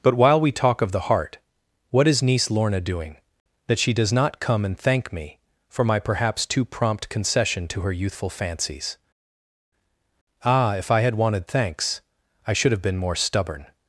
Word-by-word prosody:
But 130 - +5
while 130 +6 +7
we 155 -2 +3
talk 125 -2 +1
of - - 0
the 100 -1 -2
heart, - - -1 0.5
what 135 +4 +4
is 145 -5 +4
niece 130 -1 +3
Lorna 110 -3 0
doing, 85 -4 -7 0.5
that 115 - +1
she 125 - +3
does 115 -2 +1
not 130 +5 +1
come 115 -5 0
and 95 -2 -5
thank 130 -4 0
me, 75 -4 -11 0.3
for 125 - -1
my 110 -2 +2
perhaps 110 +1 -1
too 130 -3 0
prompt 110 -2 -3
concession 100 -3 0
to 95 +2 -5
her 95 - -2
youthful 95 +1 -5
fancies? 85 -1 -5 1.5
Ah, 125 -4 +3
if 95 - -7
I 115 -1 +4
had 125 -1 +2
wanted 110 -5 -1
thanks, 115 - -1 0.5
I - - 0
should - - +3
have 105 -5 -1
been 95 0 -2
more 90 -2 -3
stubborn.' - - -1
110 Hz, 180 wpm, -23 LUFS, 95-125 Hz, 1.5 s, while